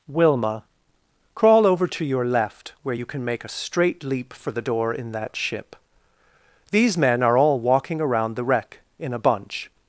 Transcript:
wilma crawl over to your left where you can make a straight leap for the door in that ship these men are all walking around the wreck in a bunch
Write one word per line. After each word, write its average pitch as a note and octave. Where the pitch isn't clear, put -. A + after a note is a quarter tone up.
wilma C3+
crawl A3
over F3+
to -
your C3
left A#2+
where C3
you A#2+
can C3+
make A#2+
a A2+
straight -
leap C3
for -
the A2+
door A2+
in A#2
that A2
ship -
these G#3+
men B2
are A#2+
all C#3
walking C3+
around A2+
the B2
wreck B2
in B2+
a A#2
bunch G#2+